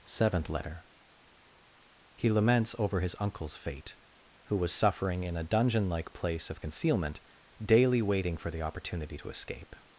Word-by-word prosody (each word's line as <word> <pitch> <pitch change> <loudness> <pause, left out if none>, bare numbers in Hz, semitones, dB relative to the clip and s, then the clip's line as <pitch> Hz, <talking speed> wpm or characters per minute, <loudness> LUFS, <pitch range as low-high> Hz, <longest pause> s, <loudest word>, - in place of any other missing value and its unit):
SEVENTH 95 -9 +1
LETTER. - - -7 1.3
He 115 - +2
laments 115 +2 +4
over 100 -4 0
his 90 -2 -1
uncle's 100 -7 -4
fate, - - -8 0.5
who 105 - -1
was 90 -3 +3
suffering 90 -1 +3
in 85 -1 -5
a 85 - -3
dungeon 110 +2 +2
like 85 -1 -5
place 85 -1 -2
of - - -9
concealment 75 - 0 0.4
daily 120 +3 +6
waiting 95 -5 0
for 85 - -6
the 80 0 -7
opportunity 80 0 -6
to - - -10
escape. - - -5
95 Hz, 150 wpm, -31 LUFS, 85-110 Hz, 1.3 s, daily